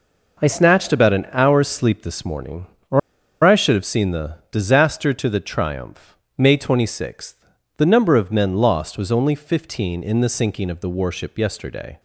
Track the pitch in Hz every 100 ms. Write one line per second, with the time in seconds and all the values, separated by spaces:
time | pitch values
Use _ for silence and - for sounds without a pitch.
0 | _ _ _ _ 147 - 170 185 - 131
1 | 110 98 - 127 135 143 143 - 120 104
2 | 87 - - 76 65 78 90 _ _ 135
3 | _ _ _ _ 175 208 - 104 - 120
4 | 98 85 78 80 _ 110 98 135 156 -
5 | 147 123 127 101 - - 80 67 58 -
6 | _ _ _ - 135 143 - 127 113 -
7 | 64 - - _ _ _ _ _ 156 226
8 | 208 131 92 107 98 95 117 82 69 -
9 | 92 117 139 143 - 160 - - 92 87
10 | 98 113 120 - 110 95 92 85 90 90
11 | 90 - - - 107 - 67 57 50 76